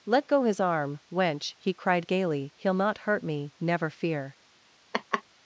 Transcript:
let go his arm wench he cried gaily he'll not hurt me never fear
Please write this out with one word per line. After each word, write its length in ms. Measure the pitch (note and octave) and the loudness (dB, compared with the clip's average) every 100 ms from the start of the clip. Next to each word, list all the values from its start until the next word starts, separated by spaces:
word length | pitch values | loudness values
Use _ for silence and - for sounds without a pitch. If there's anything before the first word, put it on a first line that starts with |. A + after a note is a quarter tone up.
let 220 | - B3 - | 2 0 4
go 160 | C#4+ | 2
his 160 | A#3+ G3 | 4 2
arm 400 | F#3 D#3+ C#3+ D3 _ | 2 2 -2 -6 _
wench 440 | F3 F3+ D3 - - | 0 0 0 -8 -4
he 160 | - | -4
cried 340 | F#3 - F3+ E3+ | -2 0 0 2
gaily 480 | F#3 F#3 D3 C#3 | 0 0 -2 -4
he'll 200 | _ G3 | _ 0
not 240 | F#3 G3+ G3+ | 2 0 -2
hurt 260 | - G#3 | -2 -2
me 300 | - D3+ C#3+ _ | -2 -4 -6 _
never 300 | E3 E3+ D#3+ | -2 0 -2
fear 480 | - E3+ D3+ C3+ - _ _ _ _ _ - - - _ _ | -4 -4 -4 -6 -14 _ _ _ _ _ -8 -4 -6 _ _